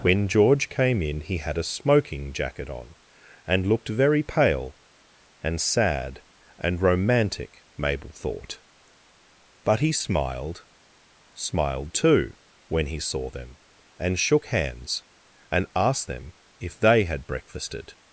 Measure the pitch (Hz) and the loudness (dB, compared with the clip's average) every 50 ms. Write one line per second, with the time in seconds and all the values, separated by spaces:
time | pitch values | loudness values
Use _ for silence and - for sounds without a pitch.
0 | - 92 90 101 101 95 - 107 104 120 143 139 - - - - 131 127 127 104 | 4 4 4 4 2 2 4 6 6 6 6 2 2 -6 -2 0 0 0 2 0
1 | 80 76 73 76 76 - 95 82 - 80 - 85 82 - - - - 135 143 147 | -2 -2 -4 -6 -4 -4 -6 -4 -4 -4 -4 -4 -4 -4 -8 -4 2 4 4 4
2 | 143 - - 71 71 69 67 - 71 65 - - 69 65 67 62 62 58 - _ | 4 2 -10 -8 -8 -8 -6 -4 -6 -6 -6 -10 -10 -10 -10 -12 -12 -16 -20 _
3 | _ _ _ _ - - - - _ - 90 95 92 98 110 117 _ - 107 113 | _ _ _ _ -20 -20 -20 -14 _ 0 0 2 4 2 0 0 _ -4 0 2
4 | 131 147 151 147 151 - - 165 143 104 73 65 65 65 - _ _ _ _ _ | 2 2 2 0 -2 -2 2 2 4 4 2 0 -4 -8 -12 _ _ _ _ _
5 | _ _ _ _ _ _ _ _ - 80 82 82 - - - 117 110 92 73 67 | _ _ _ _ _ _ _ _ -4 -4 -2 -2 -2 0 0 2 2 2 0 -2
6 | 65 65 65 - - _ _ _ _ _ _ - - 87 90 85 95 92 90 90 | -4 -8 -10 -14 -20 _ _ _ _ _ _ -4 -2 -2 0 2 4 4 4 4
7 | 95 110 123 120 110 98 - - 64 - - - _ _ _ - 71 71 71 69 | 2 2 2 2 2 0 -4 -8 -10 -12 -14 -20 _ _ _ -4 -2 -2 -2 -4
8 | - - - - - 76 57 50 - - - - _ _ _ _ _ _ _ _ | -6 -14 -16 -6 -6 -6 -6 -6 -10 -14 -16 -16 _ _ _ _ _ _ _ _
9 | _ _ _ _ _ _ _ _ _ _ _ _ _ 113 107 110 143 160 147 - | _ _ _ _ _ _ _ _ _ _ _ _ _ 0 0 2 2 0 0 -2
10 | - - 98 78 69 65 64 62 69 78 85 - - _ _ _ _ _ _ _ | -2 0 0 0 0 -2 -4 -6 -8 -8 -10 -12 -16 _ _ _ _ _ _ _
11 | _ _ _ _ _ _ _ - - - - 87 76 69 67 67 69 78 - - | _ _ _ _ _ _ _ -10 -8 -4 0 0 0 0 -2 -4 -6 -4 -2 2
12 | - 160 151 101 65 - - _ _ _ _ _ _ _ 80 82 76 71 78 76 | 4 6 6 6 4 0 -8 _ _ _ _ _ _ _ 0 0 0 0 -4 -6
13 | - - - 67 64 64 - 65 62 62 64 _ _ _ _ _ _ _ _ - | -6 -6 -6 -6 -6 -6 -8 -10 -14 -14 -18 _ _ _ _ _ _ _ _ -4
14 | 85 92 92 90 - - 147 147 - - 127 101 78 65 62 58 64 - - - | -2 -2 0 0 2 2 2 2 2 0 -2 -2 -2 -2 -6 -10 -8 -8 -8 -8
15 | _ _ _ _ _ _ _ _ _ _ - 90 92 - _ 92 98 123 135 - | _ _ _ _ _ _ _ _ _ _ -2 -2 -2 0 _ 0 2 2 0 -2
16 | - - 67 62 62 80 - _ _ _ _ _ - 82 - - - 110 117 113 | -6 -8 -10 -10 -10 -16 -18 _ _ _ _ _ -10 -10 -4 2 4 6 6 6
17 | 98 85 78 67 67 - 67 64 - - - - - - - - - - - _ | 4 0 -4 -6 -6 -8 -8 -8 -8 -10 -12 -12 -10 -10 -10 -12 -12 -14 -20 _
18 | _ _ | _ _